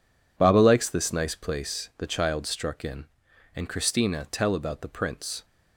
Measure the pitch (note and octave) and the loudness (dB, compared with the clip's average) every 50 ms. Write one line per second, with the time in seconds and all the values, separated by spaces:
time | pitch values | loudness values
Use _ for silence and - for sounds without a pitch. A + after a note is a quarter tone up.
0 | _ _ _ _ _ _ _ _ F2 F#2 F#2+ G#2+ A2 A#2 A#2 A#2+ - - - E2+ | _ _ _ _ _ _ _ _ 4 6 8 8 8 8 8 6 2 -2 -4 -4
1 | - - - E2 D#2+ D#2+ - _ - - D2+ D2 C#2 - - - - - _ - | -4 -2 -2 -2 -4 -4 -6 _ -6 -6 -6 -6 -6 -6 -8 -8 -10 -12 _ -12
2 | F#2 - - - E2+ D#2+ D#2 D2+ D2 - - - - D#2 D2 _ - D2+ C2 C#2 | -8 -6 -2 -2 0 0 -2 -4 -6 -8 -8 -6 -6 -6 -6 _ -10 -10 -10 -10
3 | D2 _ _ _ _ _ _ _ _ _ _ F#2 F2+ - - F#2 - - - A#2+ | -14 _ _ _ _ _ _ _ _ _ _ -8 -8 -6 -6 -2 -2 0 2 2
4 | A#2 G2+ E2+ D2+ D2 _ - - A2 G#2+ G2 E2+ D2 D#2 D2+ - - - - - | 2 2 0 -4 -6 _ -4 -2 0 0 0 -2 -4 -6 -8 -8 -12 -14 -6 -6
5 | G2+ E2 - - - - - - _ _ _ _ _ _ _ | -6 -6 -6 -8 -10 -10 -10 -12 _ _ _ _ _ _ _